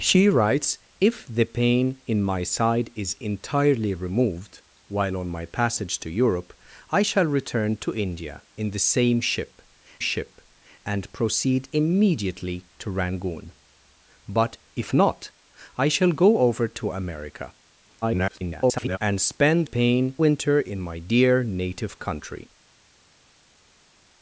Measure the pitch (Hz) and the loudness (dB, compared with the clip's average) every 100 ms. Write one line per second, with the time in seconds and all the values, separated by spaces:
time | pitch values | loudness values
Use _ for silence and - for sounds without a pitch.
0 | - 185 202 147 104 139 - - _ _ | 4 4 6 4 4 2 -2 -8 _ _
1 | 202 - - 113 113 120 120 123 127 131 | 0 0 -6 0 0 2 2 2 0 -2
2 | - 110 98 95 90 - 113 117 117 - | -2 0 0 -2 -4 0 0 0 -2 -6
3 | 95 - 110 101 - 143 143 123 107 90 | -8 -6 -6 -6 -4 0 2 2 0 -2
4 | 90 101 120 85 101 - _ _ _ 101 | -2 2 0 0 -10 -20 _ _ _ -2
5 | 98 92 90 85 85 - 120 - 92 - | -2 -2 -4 -6 -6 -2 -2 -2 -6 -6
6 | 82 90 123 90 - - - - - 165 | -4 2 2 2 -4 -20 -20 -20 -2 0
7 | 208 202 165 143 - 117 107 110 - 110 | 2 2 2 0 0 0 0 0 -4 -2
8 | 98 85 78 76 _ - 107 98 - 127 | -4 -4 -10 -12 _ -6 -6 -2 -2 2
9 | 123 120 - - - - _ _ - - | 2 2 0 -4 -6 -12 _ _ -20 -8
10 | - - - - _ _ - - - 101 | -6 -4 -8 -14 _ _ -20 -14 -6 -4
11 | - - 113 - 135 131 127 156 156 190 | -6 -4 -2 0 0 -2 0 0 2 4
12 | 208 135 98 87 92 90 - _ - 92 | 2 2 -2 -4 -6 -6 -10 _ -6 -2
13 | 90 90 92 80 85 - _ _ _ _ | -2 -2 -4 -6 -14 -20 _ _ _ _
14 | _ _ - 104 113 - _ - - 139 | _ _ -4 0 0 -2 _ -8 0 2
15 | 190 - - _ _ - - - 147 - | 2 0 -16 _ _ -20 -16 -2 0 2
16 | 180 156 190 220 123 117 113 - 107 87 | 0 4 4 6 2 2 -2 -2 -6 -4
17 | 90 78 76 - 65 _ _ _ _ _ | -6 -6 -10 -12 -14 _ _ _ _ _
18 | 113 95 92 - 90 78 127 120 95 92 | -2 0 -2 -2 -8 0 0 0 -4 -2
19 | 107 101 - - 143 170 156 120 120 123 | 0 0 -4 2 4 4 0 2 4 4
20 | 131 135 156 147 147 147 - 98 87 82 | 0 2 2 2 2 0 0 -6 -6 -8
21 | 85 117 127 127 120 90 90 - 104 - | 0 4 6 4 0 -2 -4 -4 -8 -6
22 | - 78 - - - _ _ _ _ _ | -6 -6 -8 -14 -14 _ _ _ _ _
23 | _ _ _ _ _ _ _ _ _ _ | _ _ _ _ _ _ _ _ _ _
24 | _ _ | _ _